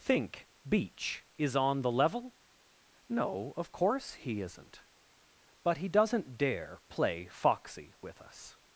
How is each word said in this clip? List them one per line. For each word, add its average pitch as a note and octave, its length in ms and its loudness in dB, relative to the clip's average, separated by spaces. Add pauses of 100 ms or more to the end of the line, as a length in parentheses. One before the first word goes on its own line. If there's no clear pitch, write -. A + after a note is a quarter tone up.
"Think - 440 0 (200)
Beach - 600 -2 (100)
is C#3 180 0
on C#3 260 2
the B2 100 2
level?" E3 420 2 (720)
"No, G#2+ 480 -2
of - 160 -6
course A#3+ 440 0
he G#2+ 260 -4
isn't. F2 400 -10 (800)
But E3+ 160 2
he E3+ 100 -6
doesn't G3+ 500 2
dare F#2 520 0
play F2+ 380 0
foxy - 760 -2
with - 180 -12
us. - 380 -20 (180)